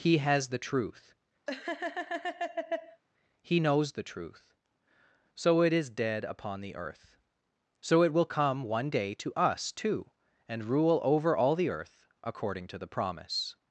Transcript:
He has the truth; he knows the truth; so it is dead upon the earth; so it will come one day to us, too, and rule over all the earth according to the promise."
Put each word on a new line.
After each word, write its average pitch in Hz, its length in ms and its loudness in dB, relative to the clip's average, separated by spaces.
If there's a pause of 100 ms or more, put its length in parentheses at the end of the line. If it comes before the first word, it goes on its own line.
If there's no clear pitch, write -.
He 165 160 6
has 143 320 2
the 123 80 -2
truth; - 560 -4 (2250)
he 170 200 0
knows 147 340 2
the 107 100 -8
truth; - 520 -14 (800)
so 170 260 4
it 165 140 6
is 147 160 0
dead 110 340 -2
upon 98 360 -8
the 98 140 -10
earth; - 420 -12 (680)
so 165 200 6
it 156 120 4
will 170 100 6
come 139 380 0
one 113 260 -2
day 104 240 -2
to - 220 -6
us, 143 380 0
too, 196 360 -4 (400)
and 113 160 -6
rule 151 380 4
over 151 340 2
all 131 180 4
the 170 140 0
earth - 380 -8 (160)
according 95 460 -6
to 95 100 -12
the 90 80 -10
promise." - 680 -6 (140)